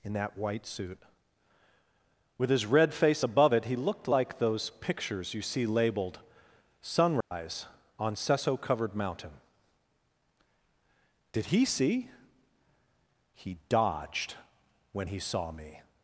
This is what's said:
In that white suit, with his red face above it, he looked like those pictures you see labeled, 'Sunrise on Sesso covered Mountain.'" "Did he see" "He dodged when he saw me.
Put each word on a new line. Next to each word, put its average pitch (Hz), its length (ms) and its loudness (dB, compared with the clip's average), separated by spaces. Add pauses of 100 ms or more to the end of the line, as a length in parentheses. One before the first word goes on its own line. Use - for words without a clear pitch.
In 104 100 -6
that 104 240 -4
white 104 280 -4
suit, 95 320 -10 (1400)
with 123 100 0
his 127 160 4
red 147 260 6
face 151 320 2
above 131 320 6
it, 113 140 2
he 123 100 -2
looked 147 320 -4
like 135 300 0
those 110 320 0 (100)
pictures - 540 -6
you 107 80 -6
see 123 240 -4
labeled, 107 540 0 (640)
'Sunrise 117 840 -2 (320)
on 107 180 -2
Sesso 139 400 0
covered 113 380 -2
Mountain.'" 90 480 -6 (1900)
"Did 110 140 -2
he 226 200 4
see" 233 460 0 (1200)
"He 92 240 -12 (120)
dodged 92 680 0 (560)
when 98 160 -6
he 95 140 -8
saw 87 340 -4
me. 78 280 -16 (220)